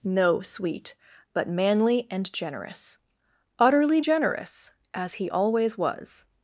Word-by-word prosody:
No, 185 Hz, -3 st, +2 dB
sweet, 180 Hz, -3 st, -1 dB, 0.4 s
but -, -, -1 dB
manly 210 Hz, +7 st, +2 dB
and 190 Hz, -1 st, -4 dB
generous, -, -, -5 dB, 0.6 s
utterly 290 Hz, +6 st, +6 dB
generous, 315 Hz, +1 st, 0 dB, 0.2 s
as 180 Hz, -1 st, -1 dB
he 190 Hz, -4 st, -4 dB
always 225 Hz, +4 st, +1 dB
was. -, -, -3 dB
205 Hz, 110 wpm, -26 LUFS, 185-240 Hz, 0.6 s, utterly